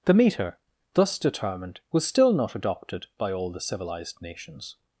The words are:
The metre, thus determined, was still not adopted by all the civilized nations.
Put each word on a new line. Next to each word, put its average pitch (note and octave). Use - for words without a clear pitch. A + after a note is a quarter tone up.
The F3+
metre, F#3+
thus F#3+
determined, F#2
was E3
still C4
not B2
adopted -
by G2+
all F#2
the F2+
civilized F2
nations. -